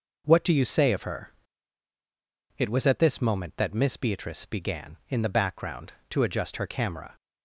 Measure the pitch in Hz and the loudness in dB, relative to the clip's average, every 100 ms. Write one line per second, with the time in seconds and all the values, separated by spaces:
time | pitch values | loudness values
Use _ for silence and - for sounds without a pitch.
0 | _ _ 147 165 - 151 127 - 139 98 | _ _ 2 2 8 8 8 4 2 2
1 | - - - _ _ _ _ _ _ _ | -4 -10 -12 _ _ _ _ _ _ _
2 | _ _ _ _ _ - 107 120 139 131 | _ _ _ _ _ -6 -4 0 0 2
3 | 160 - 117 98 85 - 95 107 135 - | 0 2 -2 -2 -6 -6 -4 -2 -2 -2
4 | 120 98 87 80 - 101 87 78 - 80 | -4 -4 -8 -10 -8 -6 -6 -8 -12 -20
5 | _ 123 110 107 98 - 90 62 76 - | _ -4 -2 -2 -2 -6 -12 -12 -16 -20
6 | _ - 113 107 90 - 101 - 110 82 | _ -2 -2 -2 -6 -6 -8 -4 -6 -6
7 | - - _ _ | -14 -20 _ _